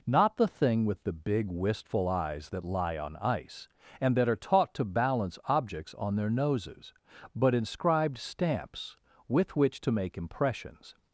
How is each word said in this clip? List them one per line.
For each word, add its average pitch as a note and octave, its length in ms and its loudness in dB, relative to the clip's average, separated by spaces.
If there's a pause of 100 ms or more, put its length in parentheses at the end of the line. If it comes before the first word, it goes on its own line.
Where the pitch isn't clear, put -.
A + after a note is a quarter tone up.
Not E3+ 300 4
the A3+ 100 4
thing A2+ 380 2
with G#2 180 -2
the F#2 100 -2
big, G#2 360 -2
wistful F#2 580 0
eyes D#2+ 420 -2
that F#2 140 -6
lie F2 340 -2
on D2+ 200 -8
ice, - 500 -6 (320)
and C3 160 2
that A#2+ 120 4
are A2+ 80 2
taught - 400 2
to C3+ 80 -2
balance A2 640 0
objects A2+ 500 -2
on G#2 200 -2
their G#2 140 0
noses C3 640 -2 (400)
but B2 200 4
inscribed D#3 640 0
stamps, - 760 -4 (320)
with E3 280 0
which C#3 260 2
to B2+ 100 0
make G2 240 -2
impressions. - 760 -6 (200)